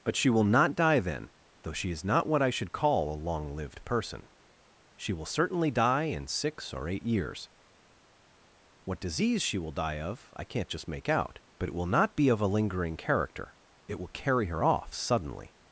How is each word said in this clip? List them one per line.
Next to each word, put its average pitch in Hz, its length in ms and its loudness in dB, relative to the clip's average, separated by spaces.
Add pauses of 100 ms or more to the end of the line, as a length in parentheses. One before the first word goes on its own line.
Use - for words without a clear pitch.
But 110 120 0
she - 140 4
will 113 140 6
not 135 320 6
die 160 240 4
then, 73 300 -4 (340)
though 80 100 -4
she 90 180 -2
is 80 120 -6
not 110 240 2
what 151 140 2
I 131 80 4
should 104 220 -4
call 95 420 2
a 76 100 -6
long 73 320 -4
lived - 300 -10
person. - 420 -4 (680)
She - 180 -6
will 80 140 -6
certainly 170 440 0
die 123 340 2
in 82 220 -4
six - 460 -6
or 69 160 -4
eight 98 140 -4
years. 101 460 -2 (1400)
What 92 160 -6
disease 190 420 0
she - 160 -2
will 78 140 -4
die 78 260 -2
of 90 380 -8
I - 80 -8
can't 104 240 -4
just - 200 -8
make 73 200 -6
out, 147 300 -2 (200)
but 92 100 -2
it - 80 -6
will 87 120 -2
not 120 280 2
be 143 140 4
of 110 120 4
a 104 60 4
lingering 92 480 0
character: - 600 -4 (320)
it 101 100 -6
will 85 240 -10
carry 127 260 2
her 85 160 0
off 151 300 0
suddenly. 69 600 -4 (160)